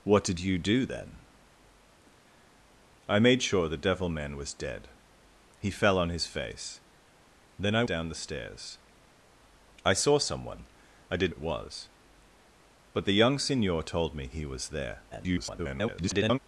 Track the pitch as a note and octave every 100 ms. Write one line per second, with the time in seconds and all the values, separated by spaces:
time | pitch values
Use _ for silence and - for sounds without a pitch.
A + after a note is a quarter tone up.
0 | G2+ G2+ G2+ F2 F#2+ F#2 F2+ B2 B2 A#1+
1 | - - - - - - - - - -
2 | - - - - - - - - - -
3 | - G#2 A#2+ B2+ - F#2+ E2 D#2 F#2+ F2+
4 | F#2 D#2 C#2+ C#2+ C#2+ - D2 G#1 - -
5 | - - - - - - G2+ - G#2+ F#2
6 | E2+ E2+ - D#2 A#1+ - - - - -
7 | _ _ - - - - G2 A2+ A#2+ E2+
8 | E2 D#2 - D2 G#1+ G1+ - - - -
9 | - - - - - - - - F#2 G2
10 | C#3+ C#3+ - C#2 A#1+ G1+ - - - -
11 | - F2 F#2 - D#2+ B1+ - - - -
12 | - - - - - _ - _ - G#2
13 | F#2 G2+ A#2 C#3 - C3+ G2 E2 D#2+ F2
14 | D#2+ D2 C2 D#2+ D2 C2 - D2+ B1 G1+
15 | - A1+ F2+ F#2 - - D#2 C#2 A2+ -
16 | F2 F#2+ G#2+ C3